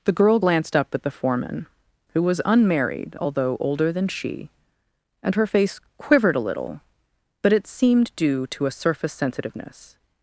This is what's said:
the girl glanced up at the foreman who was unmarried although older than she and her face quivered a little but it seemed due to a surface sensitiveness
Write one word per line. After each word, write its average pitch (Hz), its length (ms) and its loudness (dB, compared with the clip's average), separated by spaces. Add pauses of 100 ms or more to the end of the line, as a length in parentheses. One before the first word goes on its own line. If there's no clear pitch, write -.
the 202 60 4
girl 214 280 4
glanced 175 400 0
up 135 180 0
at - 80 -4
the 143 80 -2
foreman 127 560 -4 (460)
who 165 100 0
was 175 220 0
unmarried 175 720 2
although 135 400 -2
older 147 320 0
than 185 180 -4
she - 420 -8 (720)
and 196 120 -2
her 214 120 2
face 202 360 0 (180)
quivered 214 360 4
a 123 100 -2
little 87 360 -6 (600)
but 202 100 4
it 208 140 0
seemed 240 500 2
due 135 320 0
to - 180 -4
a 135 60 -2
surface 165 400 -4
sensitiveness - 840 -8 (260)